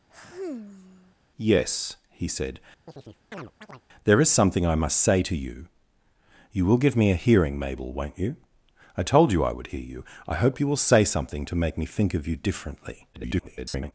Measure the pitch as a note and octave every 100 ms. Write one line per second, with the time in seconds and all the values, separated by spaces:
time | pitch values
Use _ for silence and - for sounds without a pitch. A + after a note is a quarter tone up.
0 | _ - - F4 F#4 B3 G#3 G3 F#3 F#3
1 | _ _ _ - G#2+ F#2 - - - -
2 | _ _ E2+ - C2+ B1+ - - - D3
3 | A2+ - _ G3 B2 _ - C3 _ -
4 | - G#2 D#3+ - G2 F#2 E2+ D#2+ D#2 -
5 | - F#2+ F2 D#2+ B1+ A#1+ D2+ _ _ _
6 | _ _ _ _ _ G2 F2+ B2 C#3 A#2
7 | G#2 F2+ B2 G#2+ D2+ C#2 C2+ C2 B1+ C2+
8 | C#2+ - G2 E3 _ _ _ _ - -
9 | F#2 C3 D3+ F2 B1+ A#1+ - C2+ B1 B1+
10 | - - - D#2 A#2+ B2+ C#3+ C#3+ - A2+
11 | G2+ E2 C2+ D2 C#2+ F2 E2 D#2+ D#2 -
12 | G2+ F2 D2+ D#2 G2+ - - C#2 - -
13 | _ - B1+ F2+ - - B1 C#2 D2+